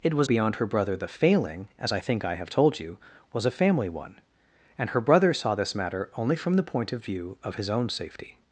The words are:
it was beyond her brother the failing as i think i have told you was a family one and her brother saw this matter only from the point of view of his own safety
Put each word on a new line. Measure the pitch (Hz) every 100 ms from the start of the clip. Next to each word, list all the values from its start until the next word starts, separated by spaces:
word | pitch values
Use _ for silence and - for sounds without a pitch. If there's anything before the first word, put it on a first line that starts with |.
it | 170
was | 147
beyond | 135 113 110 107
her | 104
brother | 110 98 92
the | -
failing | - 160 196 90 82 98 _
as | 117
i | 101
think | - 113
i | 92
have | 87 87
told | - 147 -
you | 82 92 - - _
was | 120
a | 120
family | - 185 170 98
one | 80 69 98 _ _ _ _ _ -
and | 117
her | 123
brother | 117 170 180
saw | - 113
this | 104 98
matter | 104 90 95 98 -
only | 117 160
from | 180 185
the |
point | 180 127 117
of | 123
view | 110 92 87 95
of | - 92
his | 98
own | 113 120
safety | - 82 - - - _